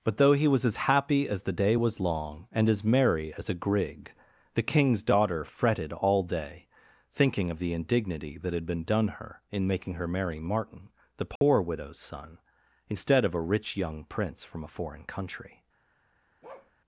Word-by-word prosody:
But 110 Hz, -2 st, -1 dB
though 140 Hz, +1 st, +8 dB
he 145 Hz, +2 st, +3 dB
was 135 Hz, -3 st, +4 dB
as 115 Hz, -, +1 dB
happy 140 Hz, +1 st, +3 dB
as 100 Hz, -2 st, -2 dB
the 95 Hz, -, -2 dB
day 100 Hz, +5 st, +3 dB
was 115 Hz, -2 st, +1 dB
long, 80 Hz, 0 st, -3 dB
and 110 Hz, 0 st, +3 dB
as 105 Hz, -1 st, +1 dB
merry 110 Hz, -, +3 dB
as -, -, -5 dB
a -, -, 0 dB
grig, 100 Hz, +2 st, -2 dB, 0.4 s
the -, -, +2 dB
King's 135 Hz, -9 st, +3 dB
daughter 100 Hz, -7 st, +3 dB
fretted -, -, -1 dB
all 100 Hz, 0 st, +2 dB
day, 80 Hz, -5 st, -7 dB, 0.4 s
thinking 100 Hz, -10 st, +2 dB
of 80 Hz, -, -6 dB
the 85 Hz, -1 st, -2 dB
indignity 85 Hz, -4 st, -2 dB
that 90 Hz, -1 st, -4 dB
had 85 Hz, -1 st, -3 dB
been 85 Hz, -1 st, -3 dB
done 110 Hz, +4 st, +2 dB
her 105 Hz, +1 st, -13 dB
in 95 Hz, -2 st, -1 dB
making 95 Hz, -1 st, -2 dB
her 85 Hz, 0 st, -5 dB
marry 90 Hz, -3 st, -3 dB
Martin, 105 Hz, +6 st, -5 dB, 0.3 s
the -, -, -3 dB
poor 145 Hz, -3 st, +4 dB
widow's 85 Hz, -3 st, -6 dB
son, 80 Hz, +4 st, -8 dB, 0.5 s
instead 120 Hz, +5 st, +4 dB
of 90 Hz, -, -1 dB
a 85 Hz, -, -1 dB
rich 105 Hz, +6 st, -1 dB
young 80 Hz, -5 st, -4 dB
Prince -, -, -5 dB
from 80 Hz, -2 st, -11 dB
a 75 Hz, -, -16 dB
foreign 80 Hz, -2 st, -9 dB
country. 95 Hz, -2 st, -10 dB
95 Hz, 180 wpm, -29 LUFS, 85-110 Hz, 0.5 s, though